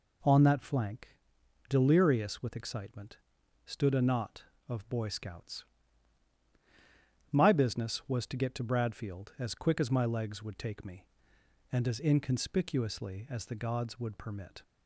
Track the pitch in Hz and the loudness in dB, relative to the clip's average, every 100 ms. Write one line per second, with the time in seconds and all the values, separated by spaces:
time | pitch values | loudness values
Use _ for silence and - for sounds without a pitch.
0 | _ _ 143 139 143 143 - 135 104 110 | _ _ 4 8 8 6 0 -2 -2 -8
1 | - _ _ _ _ _ _ 131 131 165 | -16 _ _ _ _ _ _ 4 6 6
2 | 180 123 104 - 120 113 - 110 101 - | 6 2 -2 -6 -8 -8 -8 -10 -10 -14
3 | 101 - _ _ _ _ - - 143 135 | -16 -18 _ _ _ _ -18 0 2 4
4 | 127 123 104 - - _ - 117 - 120 | 2 2 -2 -12 -20 _ -8 -8 -4 -4
5 | 110 - 101 85 - - - _ _ _ | -4 -6 -10 -14 -14 -16 -16 _ _ _
6 | _ _ _ _ _ _ _ _ _ _ | _ _ _ _ _ _ _ _ _ _
7 | _ _ _ 139 185 170 123 117 113 - | _ _ _ 4 6 6 2 0 -4 -6
8 | - 127 - 127 131 - 117 123 120 - | -4 -4 -4 -4 -4 -4 -2 0 0 -4
9 | 104 90 98 - 120 - - 156 127 131 | -10 -10 -14 -10 -8 -2 -2 0 0 0
10 | 117 113 110 104 107 101 117 101 98 90 | 0 -2 -4 -8 -12 -8 -8 -8 -12 -16
11 | _ _ _ _ _ _ _ 127 120 113 | _ _ _ _ _ _ _ 0 0 0
12 | 160 147 139 127 - 185 180 135 113 - | 2 2 2 -2 0 -2 0 -2 -2 -6
13 | 104 95 113 120 - 110 117 120 120 - | -8 -10 -8 -10 -8 -6 -4 -4 -4 -6
14 | 117 104 113 101 92 - _ _ | -8 -8 -8 -8 -10 -16 _ _